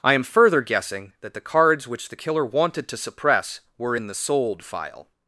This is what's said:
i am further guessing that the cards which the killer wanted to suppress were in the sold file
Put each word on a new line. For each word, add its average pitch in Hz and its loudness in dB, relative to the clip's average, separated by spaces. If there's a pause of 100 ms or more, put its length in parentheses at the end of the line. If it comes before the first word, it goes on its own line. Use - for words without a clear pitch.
i 135 4
am 131 0
further 202 4
guessing 98 -4
that 104 -14
the - -12
cards 160 4
which 120 -10
the 117 -12
killer 156 -4
wanted 147 -2
to - -10
suppress - 0 (180)
were 120 -2
in 113 -4
the 101 -10
sold 117 -2
file 76 -12 (180)